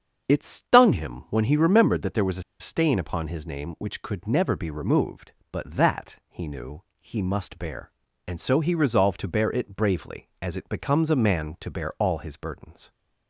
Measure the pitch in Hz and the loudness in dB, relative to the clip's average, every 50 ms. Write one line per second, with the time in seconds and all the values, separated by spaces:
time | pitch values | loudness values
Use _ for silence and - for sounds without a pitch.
0 | _ _ _ _ _ - 143 143 - - - - _ _ - 247 254 220 127 80 | _ _ _ _ _ 2 2 2 2 -2 -2 -2 _ _ 8 8 8 8 4 2
1 | 78 67 60 64 - _ - 110 110 113 147 147 160 165 196 226 220 131 95 80 | -2 -6 -8 -10 -8 _ 0 0 2 4 4 4 4 6 6 6 6 6 2 2
2 | - 95 - 113 101 95 90 90 90 _ _ _ - - - - 165 160 131 92 | 0 -2 0 0 0 0 0 -4 -6 _ _ _ -8 -4 -2 0 2 2 2 0
3 | 80 - - 85 80 76 82 80 76 80 73 69 73 82 82 _ 104 101 - - | 0 -2 -4 -4 -4 -4 -6 -6 -6 -8 -8 -6 -6 -8 -8 _ -8 -8 -8 -8
4 | - - 107 90 - 104 120 160 190 143 101 78 85 80 73 76 73 101 143 160 | -6 -6 -8 -6 -2 0 0 0 2 0 -2 -2 -2 -6 -4 -4 0 2 2 2
5 | 98 50 50 - - - _ _ _ _ - 87 - - 76 101 160 156 - - | 2 0 -6 -14 -20 -20 _ _ _ _ -8 -8 -8 -6 0 2 2 2 2 -2
6 | - - - _ _ _ _ - 87 76 71 65 60 65 73 85 _ _ _ _ | -12 -16 -20 _ _ _ _ -8 -8 -6 -6 -8 -8 -10 -12 -14 _ _ _ _
7 | _ - - 110 92 92 98 101 - - - - 87 80 67 55 - _ _ _ | _ -6 -4 -2 -2 0 -2 -2 -4 -6 -10 -8 -8 -8 -8 -10 -12 _ _ _
8 | _ _ _ _ _ - 90 85 - - 127 139 139 165 175 160 151 123 107 107 | _ _ _ _ _ -8 -6 -4 0 0 0 2 2 0 0 2 0 2 4 4
9 | 95 101 98 - - 90 82 107 110 - - 123 - - 98 - 110 104 95 82 | 4 4 2 -2 -6 -2 0 0 0 0 0 -4 -4 -6 -4 0 0 0 0 0
10 | - - - - - _ _ _ - 92 82 92 - _ 107 90 - - 139 156 | -4 -10 -14 -16 -16 _ _ _ -8 -6 -6 -6 -6 _ -8 -6 -2 0 2 2
11 | 160 147 156 135 110 104 92 80 78 76 - _ - 85 73 90 78 76 - _ | 2 2 2 2 4 2 2 2 -2 -6 -8 _ -10 -8 -6 -6 -6 -6 -2 _
12 | 107 95 85 71 - 78 71 - - 82 73 - - - - - - - _ _ | 0 0 0 -2 -4 -10 -10 -8 -8 -8 -8 -10 -14 -20 -18 -18 -18 -18 _ _
13 | _ _ _ _ _ | _ _ _ _ _